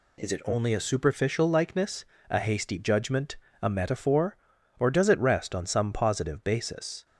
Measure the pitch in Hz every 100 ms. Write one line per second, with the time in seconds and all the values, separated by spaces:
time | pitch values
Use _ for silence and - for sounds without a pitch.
0 | _ - 98 92 - 117 117 107 - 131
1 | 143 - 131 - 165 160 170 190 196 -
2 | - _ - 104 104 107 - 98 107 104
3 | 110 131 147 - _ _ 113 98 92 131
4 | 139 143 180 - _ _ _ _ 123 160
5 | 202 196 127 95 - 92 87 110 104 -
6 | 113 104 78 73 - 113 - - - -
7 | _